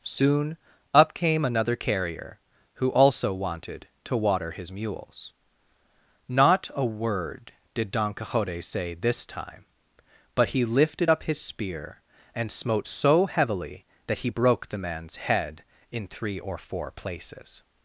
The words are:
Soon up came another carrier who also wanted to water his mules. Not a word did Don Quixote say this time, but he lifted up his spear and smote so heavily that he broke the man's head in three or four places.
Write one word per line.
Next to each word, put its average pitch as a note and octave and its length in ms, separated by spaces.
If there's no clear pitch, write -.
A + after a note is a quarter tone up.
Soon D3 540
up D#3 200
came D#3+ 320
another A#2 300
carrier F#2 640
who C3 140
also C3 440
wanted F2 540
to B2+ 120
water F#2+ 340
his F2 200
mules. - 640
Not C#3 480
a C#3 100
word G#2+ 680
did A2 180
Don G#2+ 220
Quixote F#2+ 480
say F2 320
this G2+ 320
time, - 400
but A#2+ 140
he B2+ 160
lifted D3+ 460
up D#3+ 140
his D#3 180
spear D#2+ 600
and A#2 160
smote A2 340
so E3 400
heavily G2+ 600
that A2 120
he B2 100
broke A#2+ 400
the G#2 100
man's E2 380
head E2 480
in G#2+ 160
three G2+ 320
or F2+ 180
four D#2+ 340
places. - 680